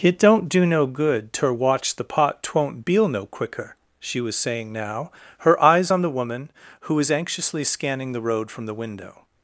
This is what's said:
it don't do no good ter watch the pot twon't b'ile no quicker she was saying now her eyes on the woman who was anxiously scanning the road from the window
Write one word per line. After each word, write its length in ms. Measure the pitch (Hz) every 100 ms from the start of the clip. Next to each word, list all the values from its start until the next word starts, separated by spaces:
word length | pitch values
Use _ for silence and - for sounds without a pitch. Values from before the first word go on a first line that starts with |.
it 140 | 180 180
don't 320 | 208 220 165
do 160 | 185
no 220 | 175 160 135
good 440 | 131 151 120 110
ter 200 | - 139
watch 440 | 120 131 135 -
the 80 | -
pot 380 | - - 143 -
twon't 420 | - 160 143 123
b'ile 240 | 113 190 208
no 200 | 110 98
quicker 480 | - 113 - - - _ _
she 200 | - 127
was 160 | 117
saying 380 | 107 131 117 110
now 380 | 110 104 110 165 - - _
her 220 | 165 170
eyes 300 | 147 170 180
on 120 | 185
the 80 | 175
woman 400 | 127 120 120 147 _ - -
who 120 | - 151
was 160 | 143
anxiously 540 | 151 175 - - 160 139
scanning 480 | - 143 135 131
the 80 | 120
road 280 | 113 110 110
from 160 | - 110
the 80 |
window 520 | 107 113 101 92 - _ _